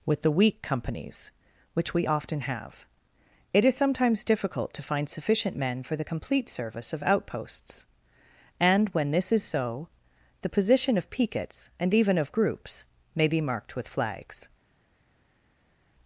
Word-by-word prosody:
With 150 -1 0
the 160 - +4
weak 205 +7 +4
companies 135 -4 -5 0.4
which 165 +1 -1
we 170 0 +1
often 150 -1 -1
have 120 -3 -7 0.7
it 205 - +6
is 260 -1 +6
sometimes 255 -5 +3
difficult 205 -4 -1
to 150 - -5
find 145 0 -3
sufficient 200 +6 +1
men 130 -2 -3
for 155 +4 -4
the 155 - -4
complete 240 - -2
service 115 +1 -2
of 155 - -5
outposts, 195 +2 -1 0.7
and 190 +4 +5
when 150 -4 -1
this 185 +4 +2
is 220 -2 +6
so 130 +6 +1 0.5
the 185 - -2
position 250 +5 +4
of 180 - -3
piquets, 240 -4 -2
and 185 +4 +1
even 200 -6 +5
of 145 -3 -1
groups, 220 -2 -1 0.3
may 155 - +4
be 160 +1 0
marked 125 -8 -4
with - - -7
flags. - - -5
170 Hz, 150 wpm, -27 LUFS, 145-215 Hz, 0.7 s, it